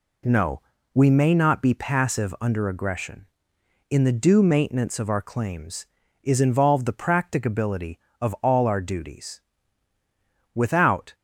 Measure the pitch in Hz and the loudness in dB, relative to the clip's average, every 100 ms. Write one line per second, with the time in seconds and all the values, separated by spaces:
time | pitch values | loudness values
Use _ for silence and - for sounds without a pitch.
0 | _ _ 123 120 85 67 _ _ _ 131 | _ _ 0 2 2 -4 _ _ _ 2
1 | 139 135 147 170 156 160 131 117 - 139 | 4 6 4 2 2 2 0 -2 -2 -2
2 | 131 - 101 - 120 107 104 92 98 90 | -2 -2 -6 -4 -4 -2 -2 -4 -6 -6
3 | - - 98 _ _ _ _ _ _ 139 | -10 -16 -20 _ _ _ _ _ _ 0
4 | 131 120 165 208 185 147 151 127 113 - | 0 2 4 6 4 2 0 -4 -4 -6
5 | 107 104 - 123 107 85 80 - - _ | -4 -4 -4 -6 -6 -8 -12 -16 -16 _
6 | _ _ 135 127 131 123 143 143 120 - | _ _ -2 2 2 4 2 2 -2 -4
7 | - 175 - 151 117 107 107 95 85 82 | -2 -2 -2 -4 -4 -2 -4 -4 -8 -12
8 | _ _ 120 98 127 127 120 101 90 92 | _ _ -6 -2 0 2 0 -2 -4 -8
9 | 73 60 - - _ _ _ _ _ _ | -8 -16 -18 -20 _ _ _ _ _ _
10 | _ _ _ _ _ 117 120 170 160 95 | _ _ _ _ _ -4 0 2 2 2
11 | - _ | -6 _